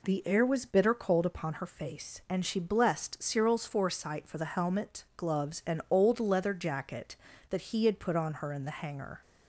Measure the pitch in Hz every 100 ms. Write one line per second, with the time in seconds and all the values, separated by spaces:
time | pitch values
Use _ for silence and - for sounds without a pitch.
0 | - 190 - 202 254 269 - 196 202 240
1 | - 170 175 - 160 160 175 - 156 151
2 | - - - 185 175 196 170 214 233 151
3 | - - - 226 220 233 - 214 185 -
4 | 151 151 - 156 156 - 175 190 - -
5 | - - 170 151 147 160 - 165 - 185
6 | 208 233 214 190 202 185 170 139 - 120
7 | - - - - - 185 - 226 220 208
8 | - 165 160 147 156 143 135 - 151 143
9 | - 165 _ _